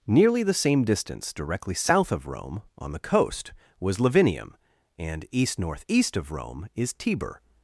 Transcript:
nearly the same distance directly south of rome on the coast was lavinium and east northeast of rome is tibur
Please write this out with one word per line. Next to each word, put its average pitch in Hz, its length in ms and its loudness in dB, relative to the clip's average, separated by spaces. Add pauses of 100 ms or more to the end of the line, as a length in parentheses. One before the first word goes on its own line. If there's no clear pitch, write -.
nearly 220 340 6
the 196 120 2
same 143 300 4
distance 101 480 -2
directly 82 440 -6
south - 360 2
of 71 140 -4
rome 69 380 -10 (140)
on - 140 -8
the 73 80 -8
coast - 540 0 (260)
was 95 200 -2
lavinium 123 560 4 (420)
and 80 320 -8
east 127 300 0
northeast 90 560 -2
of 76 160 -4
rome 67 420 -10
is 120 200 -4
tibur - 460 -6 (240)